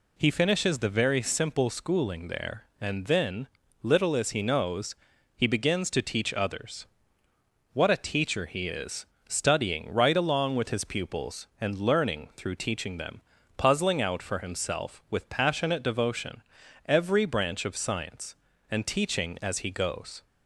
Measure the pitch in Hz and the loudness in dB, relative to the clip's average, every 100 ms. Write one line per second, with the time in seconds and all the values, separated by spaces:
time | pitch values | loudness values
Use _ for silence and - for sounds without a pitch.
0 | _ _ 151 - 175 208 190 139 110 101 | _ _ 2 4 4 4 2 2 2 4
1 | 127 135 113 - 156 143 123 - - 185 | 4 4 0 0 0 2 0 -2 0 0
2 | 113 85 85 50 - - _ _ 101 98 | 0 -2 -6 -6 -6 -8 _ _ -4 -4
3 | 92 175 123 95 135 _ _ _ 113 170 | 0 0 2 -4 -8 _ _ _ 4 4
4 | 185 139 110 110 104 139 90 87 107 - | 4 2 0 0 2 2 0 -4 -6 -12
5 | _ _ _ - 120 113 135 180 185 135 | _ _ _ 0 2 4 2 2 0 -2
6 | - 117 107 - 98 - - - - _ | 0 -2 -2 0 -2 -2 -12 -16 -16 _
7 | _ _ _ _ _ _ _ 127 185 185 | _ _ _ _ _ _ _ 2 4 2
8 | - 147 156 107 85 92 87 76 62 - | 0 0 0 -2 -4 -4 -4 -4 -8 -10
9 | - _ _ - 135 156 104 78 - 107 | -14 _ _ 0 2 4 2 -2 -2 2
10 | 127 170 170 139 139 131 113 107 - 104 | 4 4 2 0 0 0 -2 -4 -4 -6
11 | 87 85 65 - - _ 104 98 104 156 | -4 -4 -6 -10 -16 _ -4 0 2 2
12 | 131 76 - - 95 90 - - 98 87 | 2 -4 -10 -8 -6 -4 -4 -4 -6 -8
13 | 80 - _ _ _ - 131 143 185 170 | -10 -12 _ _ _ 2 4 4 2 2
14 | 98 90 - 95 90 87 - 82 - - | 0 -2 -4 -6 -4 -6 -4 -4 -6 -12
15 | _ 98 - - 139 147 165 165 127 117 | _ -4 -2 0 0 2 -2 0 0 0
16 | 117 120 - - _ - - - - 151 | 0 -2 -10 -14 _ -20 -20 -16 2 2
17 | 175 202 208 110 92 98 104 - - 95 | 4 0 2 0 0 -2 -6 -4 -4 -4
18 | 78 - - - _ _ _ 107 107 - | -4 -12 -16 -16 _ _ _ -2 -2 -2
19 | 208 - 85 87 101 92 98 92 90 - | -2 -2 -2 -4 -4 -4 -6 -2 -2 -2
20 | - - _ _ | -10 -18 _ _